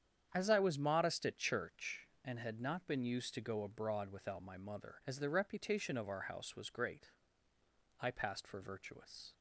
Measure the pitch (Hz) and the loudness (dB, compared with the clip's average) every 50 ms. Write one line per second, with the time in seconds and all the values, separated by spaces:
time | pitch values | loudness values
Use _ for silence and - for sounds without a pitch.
0 | _ _ _ _ _ _ - 180 190 208 220 202 196 185 151 139 143 147 151 165 | _ _ _ _ _ _ -4 0 6 6 6 8 8 4 4 4 4 4 6 6
1 | 170 170 - - - 123 - - - - - 104 85 80 _ - - - - - | 6 4 2 2 0 0 0 0 0 2 2 2 0 -2 _ -8 -8 -6 -6 -8
2 | - _ _ _ - 131 123 117 120 117 110 113 120 135 165 185 - - 151 131 | -12 _ _ _ -8 -6 -6 -2 -4 -4 -4 -2 -2 -2 -2 -2 0 0 2 2
3 | 123 120 120 127 - - - 127 110 117 110 107 104 101 104 - 110 110 107 104 | 2 2 2 0 0 -2 -4 -4 -2 0 0 0 0 -2 -2 -2 0 2 2 0
4 | 101 98 98 95 - 104 98 87 92 95 92 92 95 101 104 101 - - - - | 0 -4 -6 -4 -4 -4 -4 -4 -6 -8 -8 -8 -6 -6 -6 -6 -8 -10 -14 -8
5 | _ - 131 139 147 143 156 185 202 - - 202 - - 208 208 - - 156 120 | _ -6 -2 0 0 4 4 2 2 2 -4 -6 0 0 0 0 0 0 0 0
6 | 104 98 98 92 - - 90 90 - - - - 104 - - - 120 101 - - | 0 0 -2 -2 -2 -4 -6 -6 -8 -8 -10 -8 -10 -8 0 0 0 0 0 -6
7 | - - - _ _ _ _ _ _ _ _ _ _ _ _ _ _ _ _ _ | -16 -20 -20 _ _ _ _ _ _ _ _ _ _ _ _ _ _ _ _ _
8 | - 127 123 - - 101 98 - - - - 98 95 98 98 98 - - - - | -2 -2 0 0 -2 -2 -2 -6 -8 -8 -10 -8 -6 -6 -8 -8 -8 -14 -14 -14
9 | - - - - - - - _ | -16 -16 -16 -14 -14 -16 -16 _